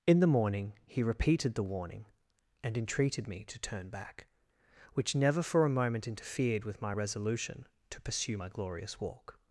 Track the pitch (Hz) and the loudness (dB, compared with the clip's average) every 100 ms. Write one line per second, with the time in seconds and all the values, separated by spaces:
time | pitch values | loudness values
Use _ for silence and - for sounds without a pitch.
0 | - 175 180 131 107 101 101 - _ - | 8 8 8 6 4 0 -4 -10 _ -2
1 | 113 110 - 165 131 113 98 95 87 101 | 0 2 2 2 2 -2 -2 -4 -6 -10
2 | 107 _ _ _ _ _ 120 113 113 - | -16 _ _ _ _ _ -4 -4 -2 0
3 | 139 - 110 98 107 - - 101 92 98 | 0 0 -8 -10 -12 -12 -10 -8 -10 -10
4 | 98 - - _ _ _ _ - - - | -12 -16 -20 _ _ _ _ -20 -6 -4
5 | - 143 139 156 165 165 151 131 123 117 | 0 4 4 4 2 4 4 4 2 0
6 | 120 110 - - 123 110 107 98 107 101 | -4 -10 -8 0 0 0 -4 -6 -4 -2
7 | 104 107 107 117 - - 127 _ _ - | -2 -2 -2 -2 -6 -10 -16 _ _ -10
8 | - - - 104 90 - 92 87 95 - | -6 -6 -4 -4 -6 -6 -6 -6 -8 -8
9 | 98 - - - _ | -8 -8 -18 -20 _